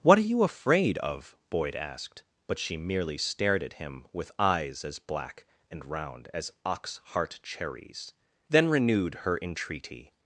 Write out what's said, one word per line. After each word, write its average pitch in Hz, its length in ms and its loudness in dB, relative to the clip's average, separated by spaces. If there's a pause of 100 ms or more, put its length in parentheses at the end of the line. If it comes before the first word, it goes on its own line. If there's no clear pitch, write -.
"What 180 140 12
are 214 40 4
you 226 200 2
afraid 160 560 2
of?" 69 380 -6 (160)
Boyd 76 240 0
asked; - 480 -10 (240)
but - 100 -2
she - 180 -6
merely 82 420 -2
stared 98 440 0
at 67 120 -8
him 69 380 -12
with 85 280 -8
eyes 85 440 0
as 73 140 -8
black - 480 -8 (240)
and 76 160 -12
round 67 480 -8
as - 180 -8 (140)
ox - 400 -6
heart - 380 -4
cherries, - 720 -10 (360)
then 160 180 6
renewed 117 560 4
her 90 180 0
entreaty. 78 680 -10 (140)